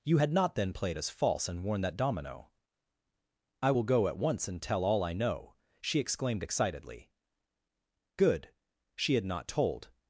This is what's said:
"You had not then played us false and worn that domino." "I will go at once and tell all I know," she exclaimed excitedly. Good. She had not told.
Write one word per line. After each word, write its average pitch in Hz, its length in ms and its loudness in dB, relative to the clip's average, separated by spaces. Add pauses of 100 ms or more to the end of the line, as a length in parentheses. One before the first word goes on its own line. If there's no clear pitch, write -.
"You 160 140 4
had 147 160 4
not 180 240 2
then 95 180 0
played 87 240 -4
us 73 120 -6
false 98 400 0
and 87 160 -6
worn 101 160 -2
that 90 160 -4
domino." 73 540 -4 (1120)
"I 135 100 4
will 123 140 4
go 110 240 4
at 82 100 -2
once 123 300 -2
and 90 140 -6
tell 92 220 -2
all 101 180 2
I 85 120 -2
know," 101 400 -4 (260)
she - 200 -2
exclaimed 117 440 -4
excitedly. 67 680 -4 (1080)
Good. 110 320 4 (440)
She - 200 0
had 110 100 2
not 92 240 -4
told. 87 420 -2 (200)